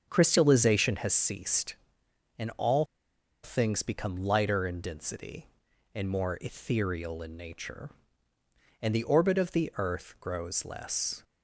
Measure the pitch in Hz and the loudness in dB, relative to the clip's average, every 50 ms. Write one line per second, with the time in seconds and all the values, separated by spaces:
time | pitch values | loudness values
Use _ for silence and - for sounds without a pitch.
0 | _ _ - - 170 - - - 156 143 139 120 117 113 107 101 - - 101 - | _ _ 4 4 4 6 6 6 8 8 8 8 8 6 4 4 4 0 0 0
1 | - 101 - - - - 101 92 92 - - - - - - _ _ _ _ _ | -2 -2 0 0 -2 -2 -6 -6 -4 -4 -2 -2 -4 -6 -12 _ _ _ _ _
2 | _ _ _ _ _ _ _ - 113 113 - - 104 117 131 147 156 _ _ _ | _ _ _ _ _ _ _ -6 -6 -6 -4 -2 0 2 2 2 0 _ _ _
3 | _ _ _ _ _ _ _ _ - - - 127 117 110 104 - - - 107 - | _ _ _ _ _ _ _ _ -20 -4 0 0 2 2 0 -2 -2 -4 -6 -4
4 | - 104 90 92 95 101 101 107 107 101 101 98 92 90 90 87 85 90 78 76 | -4 -4 -4 -2 0 2 2 2 4 2 0 0 0 -2 -4 -6 -6 -8 -8 -8
5 | - - - - - - - - - - _ _ _ _ _ _ _ _ _ 113 | -10 -10 -10 -8 -10 -12 -12 -14 -14 -18 _ _ _ _ _ _ _ _ _ -4
6 | 98 95 95 95 95 90 87 87 - - - - - - 123 113 104 92 90 82 | -2 -2 0 0 0 -2 -2 -4 -6 -10 -10 -10 -4 0 0 2 2 0 0 -2
7 | 82 82 82 82 82 80 80 82 87 82 82 - - - - - - 147 - _ | -4 -6 -6 -6 -8 -10 -10 -12 -12 -12 -12 -12 -12 -12 -10 -12 -14 -14 -16 _
8 | _ _ _ _ _ _ _ _ _ _ _ _ _ _ _ _ - 110 107 113 | _ _ _ _ _ _ _ _ _ _ _ _ _ _ _ _ -2 0 0 0
9 | - - 143 160 170 196 185 190 180 175 - 165 160 - - - 101 90 87 - | 2 4 4 4 4 4 2 0 0 0 0 -2 -2 0 -4 -4 -2 -2 -4 -4
10 | - - - _ - 92 90 87 85 87 95 - - - - - - - - - | -8 -16 -20 _ -8 -6 -6 -4 -6 -4 -6 -6 -6 -6 -10 -12 -8 -6 -6 -4
11 | - - - - - _ _ _ | -4 -4 -6 -8 -14 _ _ _